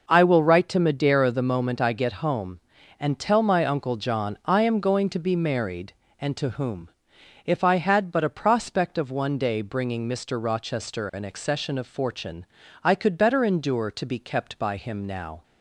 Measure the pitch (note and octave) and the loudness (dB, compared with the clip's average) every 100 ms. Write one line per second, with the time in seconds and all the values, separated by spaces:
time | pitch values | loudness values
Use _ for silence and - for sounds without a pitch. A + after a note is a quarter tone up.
0 | - E3+ F3+ F3 D#3 E3 F3+ F#3+ E3+ C#3 | 4 6 8 6 8 6 4 2 2 4
1 | D3 C#3 B2+ A#2+ B2+ B2+ B2 B2 A#2+ A2 | 4 4 4 2 0 0 -2 0 -2 0
2 | B2 - D#3 B2+ F#2 F2+ _ _ - _ | -2 -2 -2 -2 -6 -12 _ _ -20 _
3 | C#3+ C3+ - G#3+ A3 F3+ C#3 C#3+ B2+ A#2 | -4 -4 2 2 4 2 2 -2 -2 -4
4 | B2 A2+ G#2 G#2 - G3 A3+ A3 F#3+ G3 | -2 -2 -2 -6 0 2 2 0 2 2
5 | G3 F3+ F3 F3 E3 C3 G#2 F2 G2 _ | 0 -2 -2 0 0 0 -2 -6 -12 _
6 | _ _ C#3+ C#3 C#3 G#2+ C3 F#2+ E2+ _ | _ _ -6 -4 -4 -2 -6 -6 -12 _
7 | _ _ - - - F3 F3+ F#3 D#3 G3+ | _ _ -20 -12 -4 0 2 2 2 0
8 | F#3 E3+ D3+ - G#3 A#3 - F#3+ F3 - | 2 -2 -2 0 2 2 0 -2 -2 -2
9 | C3 C3+ C#3 C#3 B2+ A2 G#2 C3 B2 A#2 | -4 -2 -2 0 0 -2 -4 -4 -4 -4
10 | A#2 B2 - A#2+ A2+ A2+ - A#2+ - - | -4 -6 -6 -4 -2 -4 -4 -8 -6 -8
11 | G2+ G2 G2+ - - D3 - C3+ B2 - | -6 -6 -10 -8 -6 -4 -4 -6 -6 -4
12 | B2+ - F#2 E2 - _ - - - G3 | -4 -4 -10 -12 -16 _ -20 -2 0 2
13 | G#3+ E3 G#3+ C4+ A3+ F3 C#3 B2 G#2+ - | 0 2 2 2 2 0 0 -2 -2 -6
14 | C3 A#2+ - C3 - - G#2+ G2+ - G#2 | -8 -8 -4 -6 -6 -6 -4 -4 -8 -8
15 | G2 F#2+ E2 D#2+ _ _ | -6 -8 -10 -12 _ _